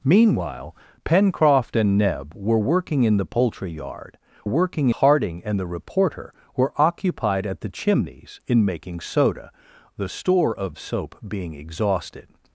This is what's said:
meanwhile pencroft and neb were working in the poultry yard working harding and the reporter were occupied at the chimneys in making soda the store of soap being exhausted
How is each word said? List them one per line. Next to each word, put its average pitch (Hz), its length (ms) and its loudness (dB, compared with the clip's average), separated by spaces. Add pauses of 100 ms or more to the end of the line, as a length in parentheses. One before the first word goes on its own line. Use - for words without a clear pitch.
meanwhile 95 720 2 (280)
pencroft 156 720 2
and 101 220 4
neb 76 380 0
were 107 220 0
working 143 460 0
in 110 140 4
the 98 80 0
poultry 113 460 -2
yard 69 460 -12 (260)
working 143 480 0
harding 120 520 2
and 104 140 -2
the 95 80 -2
reporter - 640 -4 (240)
were 131 200 0
occupied 117 720 0
at 95 140 -6
the - 80 -8
chimneys 90 800 -2
in 117 180 4
making 87 360 -4
soda 90 500 -2 (460)
the 98 120 -4
store 175 480 0
of 92 220 -6
soap 92 380 -6 (100)
being 90 280 -6
exhausted 80 760 -4 (260)